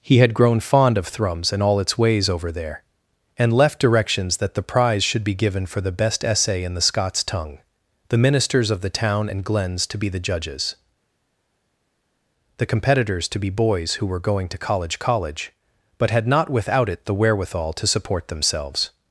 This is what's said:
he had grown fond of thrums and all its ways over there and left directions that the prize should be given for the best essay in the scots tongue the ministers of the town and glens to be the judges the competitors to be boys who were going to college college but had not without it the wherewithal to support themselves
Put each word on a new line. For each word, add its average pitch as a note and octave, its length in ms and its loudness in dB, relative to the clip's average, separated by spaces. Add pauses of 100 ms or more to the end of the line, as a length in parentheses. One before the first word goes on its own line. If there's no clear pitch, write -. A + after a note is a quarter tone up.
he C3 160 4
had A#2+ 160 8
grown A#2 260 4
fond B2+ 380 4
of F#2 100 -2
thrums F2 460 -2
and G2+ 80 0
all G2+ 180 4
its - 180 -2
ways A2+ 300 2
over F2 240 -2
there D#2+ 320 -8 (540)
and A#2 160 2
left C#3+ 260 4
directions A2 580 2
that - 180 -4
the G2 80 -2
prize A#2 400 2
should A2 200 -2
be G2+ 120 -2
given F#2+ 320 -2
for - 120 -6
the F#2+ 120 -2
best G#2+ 340 -2
essay G#2 380 0
in F2+ 100 -4
the F2 80 -4
scots - 420 -2
tongue D#2 360 -6 (500)
the A#2+ 80 2
ministers B2+ 540 2
of G2 100 -2
the G2 80 -4
town G#2 400 -2
and F#2+ 160 -6
glens F#2 440 -2
to A2 100 -8
be G#2 100 -2
the F#2 120 -4
judges D#2+ 560 -6 (1800)
the A#2 100 -2
competitors A2 640 0
to - 100 -6
be G2 120 -2
boys G2 440 0
who G#2 120 -4
were F#2 120 -4
going F#2+ 300 -2
to - 80 -10
college F2+ 420 -4
college F2+ 540 -6 (460)
but A2 120 0
had A2+ 160 0
not D3 220 2
without A#2 400 0
it F2 160 -8
the G2+ 100 -2
wherewithal G2 600 0
to - 120 -4
support - 420 -2
themselves D2+ 640 -4 (200)